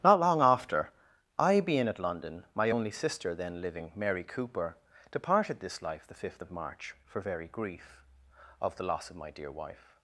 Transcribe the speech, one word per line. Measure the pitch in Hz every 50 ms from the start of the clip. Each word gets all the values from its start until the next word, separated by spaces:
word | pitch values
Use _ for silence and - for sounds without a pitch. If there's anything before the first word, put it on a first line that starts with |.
| -
Not | 185 208 180
long | 170 175 170 156
after, | 139 127 127 123 - - - 76 73 - _ _ _ _ _ _ _ _ _
I | - 151 180 202 202
being | 180 175 156 135 123
at | 110 101 -
London, | 90 87 87 82 71 80 80 87 - _ _
my | 107 110
only | 113 113 117 110 107
sister | 101 - - 156 - - - 90 85
then | 85 90 87 87 87 87
living, | 90 82 85 82 80 82
Mary | 101 104 101 95 90 87
Cooper, | - - 135 127 120 - 92 85 82 85 _ _ _ _ - - -
departed | - 147 - 170 185 214 202 - 143 -
this | 92 92 - -
life | 90 80 80 78 -
the | - -
fifth | - - 90 - -
of | 87 82
March | 90 85 80 71 - - - - - _ _
for | _ - 107
very | 90 101 90 82 82
grief | 82 - 113 110 98 85 82 - - - - _ _ - - _ _ _ - - - - _
of | - 95 -
the | -
loss | 92 90 82 82 - -
of | 85
my | 87 78 76
dear | 73 - 76 71
wife. | 69 78 78 73 - - - - _ _